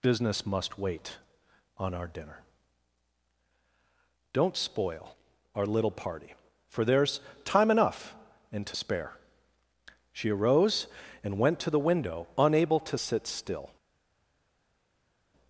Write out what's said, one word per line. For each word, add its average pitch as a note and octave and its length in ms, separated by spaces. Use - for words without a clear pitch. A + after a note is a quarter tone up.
Business A#2 440
must F#2+ 320
wait F#2+ 400
on F#2+ 160
our F2 140
dinner. E2 360
Don't F3 220
spoil - 600
our G2+ 100
little A2 260
party, D#2+ 440
for A#2 160
there's C3+ 360
time A3 260
enough - 440
and G#2 160
to - 100
spare." E2+ 420
She - 180
arose C3 560
and G2+ 160
went D3 220
to - 100
the D3+ 80
window, C3+ 480
unable D#3 420
to - 160
sit - 300
still. - 440